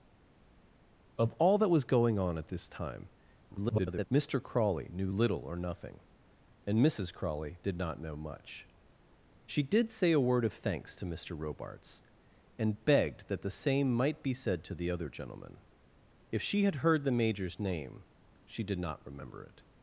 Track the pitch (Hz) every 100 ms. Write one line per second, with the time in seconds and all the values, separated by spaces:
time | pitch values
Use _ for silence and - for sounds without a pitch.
0 | _ _ _ _ - - - - _ _
1 | - - 117 - 175 202 202 165 - 127
2 | 117 104 92 82 76 87 - - 80 55
3 | 50 - - - - 95 104 107 90 87
4 | 98 135 - 123 - 127 107 80 - 87
5 | 95 95 117 80 64 87 90 85 - 50
6 | - - - _ _ - - 110 147 -
7 | 90 - 90 76 78 87 98 87 85 -
8 | 80 76 78 - - - - - - _
9 | _ _ _ - - - 139 214 220 -
10 | 175 156 123 123 113 - 107 82 - -
11 | 92 80 - 80 76 71 50 50 - -
12 | - - - - _ - 110 104 - 143
13 | 80 67 - 95 98 - 143 135 139 117
14 | 135 151 139 123 113 90 - 85 87 87
15 | 78 - 64 50 50 50 - _ _ _
16 | _ _ - 110 - 202 202 151 165 156
17 | 139 120 113 98 90 - 98 85 67 53
18 | - _ - - - - 101 90 87 65
19 | - 69 60 50 50 - - -